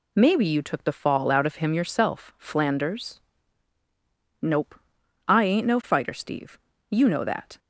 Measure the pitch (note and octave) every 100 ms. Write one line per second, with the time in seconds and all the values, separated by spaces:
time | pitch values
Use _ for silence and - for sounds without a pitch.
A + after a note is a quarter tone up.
0 | _ - C4 F4+ F3 D3+ D3 D#3 - -
1 | D3 C#3 C3+ C3+ D3 - D#3 D#3+ F3 -
2 | G#3 - - _ - D3+ D3 C#3 D3 A3+
3 | - - _ _ _ _ _ _ _ _
4 | _ _ _ _ D#3+ D3+ - - _ _
5 | _ _ - G#3+ G3 G#3 A#3 A#3+ - C#3+
6 | B2 - - - - - _ _ _ G#3
7 | C4+ D#3 - - - -